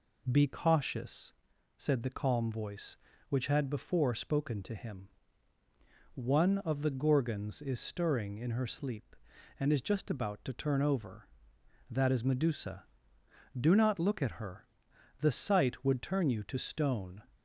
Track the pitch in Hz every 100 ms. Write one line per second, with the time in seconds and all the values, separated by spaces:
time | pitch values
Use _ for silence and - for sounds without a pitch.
0 | _ _ 131 131 143 - 165 160 - 110
1 | 107 - - _ _ _ _ _ - 127
2 | 123 - 139 120 117 110 107 101 - -
3 | _ _ _ 139 - 147 143 135 - 175
4 | 135 117 - 147 - 107 - 110 117 95
5 | 95 _ _ _ _ _ _ _ _ -
6 | - - 120 143 180 196 165 147 151 135
7 | 151 147 120 104 104 - 143 127 - -
8 | 170 131 101 101 120 117 123 - 139 110
9 | _ - - - - - 139 147 - 202
10 | - 139 107 104 - 123 151 139 147 135
11 | 104 107 - - - _ - _ - 120
12 | 131 131 123 131 165 151 98 92 - _
13 | _ _ _ - - 123 139 202 214 196
14 | 180 208 123 - 104 90 _ _ _ _
15 | - _ 151 - - 196 131 - 135 127
16 | - 190 165 113 104 131 - - 147 117
17 | 92 95 - _